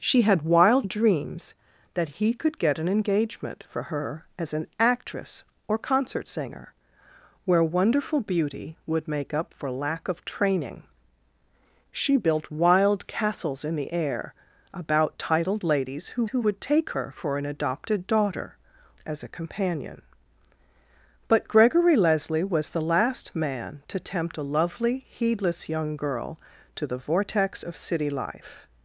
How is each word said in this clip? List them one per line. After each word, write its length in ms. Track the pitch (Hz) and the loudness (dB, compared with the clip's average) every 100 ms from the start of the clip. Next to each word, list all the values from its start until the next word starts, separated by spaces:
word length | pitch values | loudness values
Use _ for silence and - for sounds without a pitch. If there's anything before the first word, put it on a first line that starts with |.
She 200 | - 247 | 4 4
had 180 | 214 180 | 4 2
wild 480 | 156 165 190 262 202 | 4 6 6 4 0
dreams 640 | 208 226 165 143 156 - - _ _ _ | 2 4 4 -2 -10 -12 -18 _ _ _
that 160 | - 160 | -4 -4
he 240 | - 214 | 0 -2
could 240 | 240 320 - | 2 -2 0
get 220 | 156 147 | 0 2
an 80 | 165 | 0
engagement 760 | 208 208 202 220 - 127 - - | 0 2 0 0 -4 -10 -10 -8
for 140 | - | -8
her 420 | 135 151 127 156 _ - | -4 -4 -4 -8 _ -8
as 140 | 165 | -4
an 140 | 156 - - | -4 -6 -2
actress 640 | 233 247 - - - - _ _ - | 0 0 -6 -12 -8 -10 _ _ -6
or 100 | 131 | -4
concert 500 | - 269 254 151 - | 0 -2 0 -6 -6
singer, 460 | - 127 - - _ _ _ _ - - _ | -6 -8 -10 -16 _ _ _ _ -20 -20 _
where 180 | - 175 | 2 2
wonderful 560 | 160 180 202 277 - 294 | 4 2 2 2 0 -2
beauty 560 | 208 175 147 - 101 160 - | 0 0 0 -4 -10 -12 -2
would 200 | 160 156 | -2 -2
make 240 | 147 139 | -4 -2
up 220 | 147 170 | -4 -4
for 160 | - 139 | -8 -6
lack 380 | 127 143 165 - | -4 -4 -4 -4
of 180 | 170 | -6
training; 560 | - - 196 190 123 - - _ _ _ _ _ _ _ _ _ _ | -8 -2 2 2 -2 -10 -18 _ _ _ _ _ _ _ _ _ _
she 260 | - - 277 | -6 2 2
built 320 | 170 156 - | 2 0 -4
wild 560 | 151 170 185 202 202 | 0 4 6 4 2
castles 580 | - - 214 - 156 135 | -4 -4 -4 -2 -4 -4
in 120 | 151 | -4
the 180 | 160 139 | -4 -2
air, 400 | 175 151 120 - _ _ _ _ | -2 -2 -4 -8 _ _ _ _
about 460 | 175 160 151 156 - | -12 0 2 2 -2
titled 440 | - 165 170 208 | 0 0 0 0
ladies 460 | 170 147 131 139 - | 2 2 0 -6 -6
who 160 | - 220 | -4 -2
who 140 | 254 | 2
would 220 | 214 208 | 0 -2
take 300 | - 302 320 | 2 2 2
her 200 | - 117 | -4 -6
for 260 | - 151 143 | -4 -2 -2
an 60 | |
adopted 640 | 143 143 139 131 - 208 185 | -2 -2 -2 -2 -2 -2 2
daughter, 480 | 220 208 - - - _ _ - _ | 2 2 -2 -8 -12 _ _ -20 _
as 180 | - 151 | -8 -8
a 60 | 123 | -8
companion. 720 | - 165 - 185 160 - - _ _ _ _ _ _ _ _ _ _ _ _ _ | -10 -10 -2 -2 -2 -6 -12 _ _ _ _ _ _ _ _ _ _ _ _ _
But 180 | 226 - | 0 4
Gregory 500 | 220 233 339 349 285 | 6 6 6 4 6
Leslie 460 | 170 160 - 160 | 4 2 0 -2
was 280 | 190 165 156 | 0 -2 0
the 100 | 165 | -2
last 540 | 160 170 240 247 - | 2 2 2 -2 -6
man 480 | 165 156 131 92 143 - | -4 -2 -4 -8 -10 -8
to 100 | 190 | -8
tempt 400 | - 190 165 - | -4 -4 -4 -4
a 40 | |
lovely, 640 | 143 147 170 - 233 262 _ | -2 2 0 0 -2 -2 _
heedless 640 | - 233 220 190 170 - | -2 0 2 0 -2 -4
young 280 | 160 151 151 | -2 -2 -2
girl 420 | 147 123 127 156 - - _ - | -2 -2 -4 -10 -16 -20 _ -6
to 100 | 135 | -4
the 100 | 127 | -4
vortex 640 | 131 175 202 214 196 - | 0 0 2 0 0 -2
of 160 | - - | -6 -6
city 320 | - 165 147 | -2 0 0
life. 580 | 139 107 - - - - _ | -2 -6 -8 -16 -20 -20 _